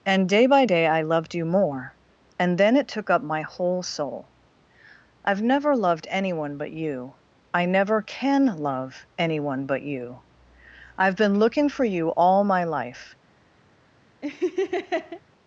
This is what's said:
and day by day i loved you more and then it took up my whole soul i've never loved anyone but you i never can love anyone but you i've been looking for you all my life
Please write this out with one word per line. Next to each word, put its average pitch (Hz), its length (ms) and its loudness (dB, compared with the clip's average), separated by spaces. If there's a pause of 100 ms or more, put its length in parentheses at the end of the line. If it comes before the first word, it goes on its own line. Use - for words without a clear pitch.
and 190 240 2
day 208 200 6
by 269 180 6
day 170 240 4
i 160 160 2
loved 160 320 -2
you 170 100 -2
more 156 520 -2 (420)
and 180 180 2
then 214 200 4
it 285 100 2
took - 240 -8
up 170 100 4
my 156 200 -4
whole 180 420 -4
soul 131 460 -8 (960)
i've 202 180 0
never 277 320 2
loved 175 340 0
anyone 165 480 -4
but 147 140 -8
you 139 440 -8 (380)
i 175 120 0
never 196 360 2
can 277 440 0
love 139 600 -4 (140)
anyone 147 480 -2
but 135 160 -2
you 127 380 -10 (760)
i've 190 200 2
been 208 240 2
looking 277 280 2
for 269 140 -2
you 175 280 0
all 190 340 4
my 185 200 2
life 131 520 -8 (2250)